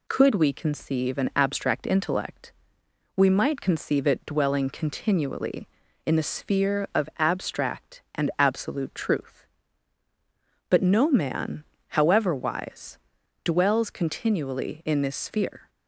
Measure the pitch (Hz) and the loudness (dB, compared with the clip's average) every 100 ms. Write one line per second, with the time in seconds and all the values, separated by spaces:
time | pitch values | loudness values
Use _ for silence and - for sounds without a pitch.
0 | _ - 269 208 147 - 156 147 - 127 | _ 4 4 6 0 0 -4 -4 -4 -2
1 | 127 131 131 - 139 - 127 113 - 190 | -2 -2 -2 0 0 0 -4 -2 0 -2
2 | - 117 - _ - _ _ _ _ _ | 0 -4 -4 _ -20 _ _ _ _ _
3 | _ - 190 190 240 285 - 160 - 143 | _ 2 4 6 2 0 0 -2 0 0
4 | 143 131 - 147 139 139 135 - 156 - | 2 0 -2 0 2 0 -2 -2 -6 -2
5 | - 185 139 - - - - _ _ _ | 0 0 0 -4 -6 -6 -12 _ _ _
6 | - 160 151 - - 196 196 202 196 - | 0 0 0 -8 -2 0 0 -2 -2 -4
7 | 143 - 156 185 - - 131 139 _ - | -4 0 0 0 -4 -4 -4 -4 _ -20
8 | _ - 147 - 143 131 - 139 135 - | _ -4 -4 2 0 0 -8 -6 -8 -8
9 | - 151 - _ _ _ _ _ _ _ | -2 -2 -2 _ _ _ _ _ _ _
10 | _ _ _ _ _ _ _ 180 180 208 | _ _ _ _ _ _ _ 2 4 2
11 | 302 247 139 - - 151 - _ _ - | 4 2 0 -4 -6 -10 -14 _ _ 2
12 | 151 208 202 139 127 - - - - - | 4 4 2 -2 -4 -6 -10 -14 -20 -20
13 | _ _ _ _ - 165 190 220 226 - | _ _ _ _ -2 2 2 2 -2 -2
14 | 165 - 226 196 135 131 - - - 147 | -2 0 -2 -2 -2 -4 -4 -6 -2 0
15 | 139 - - 214 - - _ _ | 0 -4 -6 -2 -4 -6 _ _